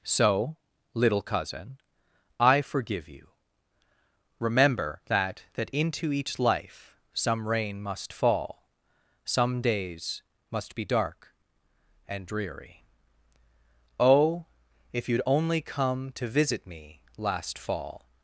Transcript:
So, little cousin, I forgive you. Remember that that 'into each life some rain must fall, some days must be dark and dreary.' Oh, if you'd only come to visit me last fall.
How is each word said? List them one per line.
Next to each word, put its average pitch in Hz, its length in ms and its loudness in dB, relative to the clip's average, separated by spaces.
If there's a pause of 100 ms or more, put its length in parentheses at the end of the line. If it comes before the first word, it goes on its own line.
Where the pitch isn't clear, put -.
So, 113 520 2 (400)
little 113 260 4
cousin, 101 560 -6 (640)
I 131 220 6
forgive 107 460 -4
you. 73 220 -20 (1080)
Remember 113 680 2
that 95 380 -2 (100)
that 113 200 -4
'into 151 400 -2
each 139 260 -4
life 95 580 -2 (160)
some 113 360 -2
rain 104 320 -2
must 101 320 -8
fall, 104 520 0 (600)
some 123 360 0
days 98 600 -2 (260)
must - 240 -6
be 107 120 -4
dark 98 500 -2 (720)
and 98 180 -8
dreary.' 101 600 -6 (1120)
Oh, 147 460 6 (480)
if 123 160 -2
you'd 117 160 2
only 160 340 2
come 131 540 -2
to 123 160 -6
visit 139 360 0
me 78 360 -16 (160)
last 98 420 -4
fall. 78 500 -6 (140)